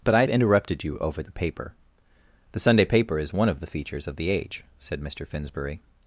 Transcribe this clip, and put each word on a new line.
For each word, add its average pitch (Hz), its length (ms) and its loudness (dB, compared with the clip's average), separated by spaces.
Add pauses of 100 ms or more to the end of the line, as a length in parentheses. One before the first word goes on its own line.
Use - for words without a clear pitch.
'But 110 120 4
I 120 120 6
interrupted 101 560 2
you 73 140 -6
over 78 240 -4
the - 100 -12
paper.' - 420 -6 (760)
'The - 80 -4
Sunday 113 240 6
paper 113 340 2
is 76 140 -4
one 104 160 2
of 78 120 -2
the - 60 -10
features 71 400 -8
of 69 100 -8
the 82 140 -2
age,' - 360 -4 (120)
said 73 220 -8
Mister 73 240 -8
Finsbury. 73 560 -8 (260)